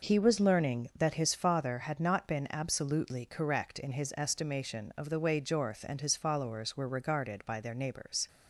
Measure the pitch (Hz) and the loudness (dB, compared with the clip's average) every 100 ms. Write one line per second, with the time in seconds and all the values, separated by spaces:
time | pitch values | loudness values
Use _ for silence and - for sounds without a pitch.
0 | - 208 214 202 202 180 147 120 120 - | 4 6 6 6 6 6 4 0 -4 0
1 | 160 156 160 - 180 170 131 123 151 151 | 0 4 0 2 2 2 0 -4 -4 0
2 | 165 190 - 147 143 156 160 - 143 151 | 2 2 0 -2 -2 -4 -2 -2 2 0
3 | - 127 120 - 151 135 - - 139 131 | 0 -6 -8 -4 0 0 -2 -8 -6 -4
4 | 139 - 147 - 156 139 131 113 104 - | -4 -2 -4 -2 -2 -2 -4 -8 -8 -8
5 | 151 160 165 151 135 160 120 - - 135 | -4 0 2 0 0 0 0 -4 -8 -4
6 | 143 - 156 147 123 110 110 - 131 131 | -2 0 0 0 -2 -4 -6 -4 -4 -2
7 | 127 151 123 101 - 110 117 120 135 - | 0 -2 -2 -8 -6 -6 -6 -4 -4 -6
8 | - - - - | -6 -4 -4 -8